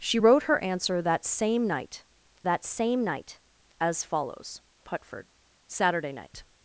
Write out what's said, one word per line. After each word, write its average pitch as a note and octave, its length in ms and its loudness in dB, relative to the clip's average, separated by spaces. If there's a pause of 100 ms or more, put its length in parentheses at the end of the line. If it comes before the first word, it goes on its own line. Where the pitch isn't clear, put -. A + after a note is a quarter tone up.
She - 140 0
wrote A3+ 280 8
her - 200 2
answer F#3 380 -2
that E3 240 0
same A3+ 420 0
night - 380 -6 (360)
that F3 220 0
same A#3+ 400 -2
night, - 360 -8 (400)
as E3 240 0
follows: - 560 -6 (260)
Putford, - 420 -10 (400)
Saturday E3+ 460 0
night. - 320 -16 (180)